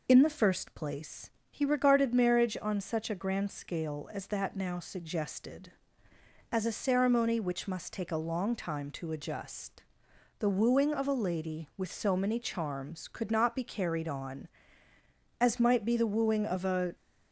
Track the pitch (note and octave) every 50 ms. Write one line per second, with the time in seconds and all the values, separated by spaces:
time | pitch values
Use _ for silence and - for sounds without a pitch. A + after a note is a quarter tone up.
0 | _ - B3+ B3+ C#4+ D#4 - - A3+ F#3+ F3+ - - - _ - E3 C#3+ C#3 C#3+
1 | D#3+ - - - - - _ _ _ _ _ - D4 C4+ D4 C4 - C#4 C#4 C#4
2 | C#4 A#3+ A#3 B3 A#3+ A#3+ A#3+ A#3+ A#3+ A3+ - - - G#3 G#3 G3+ - - - A3
3 | - - G#3 F3 - F#3+ F#3+ G3 G3+ G3 - - - - F3 E3 D#3+ D3+ D3 D3
4 | - - - G3 F#3+ - G#3 G3 G3 - - F#3+ F#3+ F3+ F3+ F3 - - - F3+
5 | E3+ D#3+ E3+ E3 D3+ - - - - C#3+ D#3 E3 F#3 F3+ - _ _ _ _ _
6 | _ - - - - - _ - _ _ - A3+ G3+ A3+ A3 - - C4+ B3+ B3
7 | B3+ B3 A#3+ A#3+ A3+ A3+ A#3 A#3 G3+ F3+ F3 - - - F#3 F3+ - - - -
8 | F3+ - E3 D#3 D#3+ E3 E3 E3+ F#3+ A3+ A#3+ - - F3+ D3+ D3 C#3+ C#3+ - -
9 | - D#3+ D#3+ D3+ - E3 D3 B2 - - - - - - _ - _ _ _ _
10 | _ _ _ - _ _ _ _ G#3+ G3+ F#3+ F#3+ A3 A#3+ B3+ C4+ C#4+ D4 D4+ -
11 | C4+ C#4 C#4 B3+ G#3+ F3+ E3+ D#3+ D#3 D#3+ D#3 D#3 D#3+ - _ - F#3 - - -
12 | - G3+ F#3 F#3 F#3+ G#3 A3+ A#3+ - - - F#3 D#3+ D3 C#3 C#3 C3+ D3 E3 -
13 | - - - - A3+ F#3 A3 A3 A3+ - - C4 B3 - - - F#3 E3+ D#3+ D#3+
14 | - D#3+ C#3+ C3+ C3+ C3 C3+ C#3 F3 - _ - _ _ - - _ _ _ _
15 | _ _ _ _ _ _ _ _ - B3 A#3+ - A#3 A#3+ B3 A#3 G3+ A3 A#3+ A3+
16 | A#3 G#3+ G3 A3+ A3+ A3 A3 G#3+ G#3+ - F#3 F#3 F3+ F#3+ F#3 F3+ F3+ F3+ - _
17 | _ _ _ _ _ _